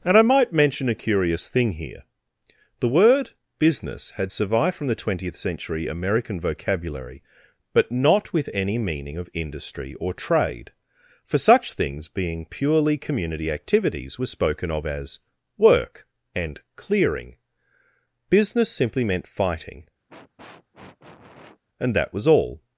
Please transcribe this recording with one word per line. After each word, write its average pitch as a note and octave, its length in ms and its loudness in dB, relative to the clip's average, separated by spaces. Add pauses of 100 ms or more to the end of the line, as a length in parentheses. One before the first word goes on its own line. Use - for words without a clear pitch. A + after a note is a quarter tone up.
(And F#3 140 4
I A3 40 8
might B3 300 4
mention D3 380 2
a A2+ 60 0
curious F#2 520 0
thing A#2+ 260 2
here. C#2+ 320 -10 (760)
The A#2+ 100 0
word A3+ 420 4 (280)
"business" - 520 0
had F#2+ 200 -4
survived A2+ 480 0
from D3 100 -6
the A#2+ 80 0
Twentieth F2+ 400 -4
Century E2 540 -6
American F#2+ 500 -2
vocabulary, D#2 840 -4 (520)
but - 180 2
not C#3+ 420 2
with D#3 200 -2
any G2+ 260 -2
meaning D2+ 380 -4
of F2 180 -8
"industry" C#2+ 600 -8
or F2+ 200 -4
"trade," D#2 560 -2 (540)
for - 120 -2
such - 360 4
things D2 340 -4
being E2 380 -4
purely D3+ 520 0
community E2 540 -4
activities D#2 680 -2
were - 140 -4
spoken E2 360 -2
of D#2 160 -4
as C#2+ 320 -8 (380)
"work" E3+ 500 2 (260)
and E2 280 -6 (160)
"clearing." D#2+ 580 -2 (960)
Business G#3+ 420 2
simply B2+ 320 -2
meant F#2 240 0
fighting, E2 600 -6 (1900)
and B2 160 -2
that D2+ 180 0
was G#2 140 -2
all.) D2+ 340 2 (160)